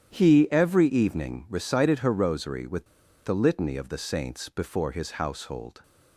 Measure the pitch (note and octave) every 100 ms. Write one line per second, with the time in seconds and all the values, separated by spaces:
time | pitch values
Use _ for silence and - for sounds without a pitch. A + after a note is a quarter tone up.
0 | _ - F3 D3 D3+ D3+ F3 F#3+ D#3 C3
1 | G#2 E2 C2+ B1 D2+ F2+ - B2+ D3 C#3+
2 | C3 G2+ F#2 D#2 D2 C2 B1+ E2+ _ _
3 | _ _ - F#2+ C3+ E3 D#2+ C2+ C2 D2
4 | - E2+ B1+ - - - E2+ F#2+ D2+ D#2
5 | D#2 - D#2 C#2 - C2 A#1 - _ _
6 | _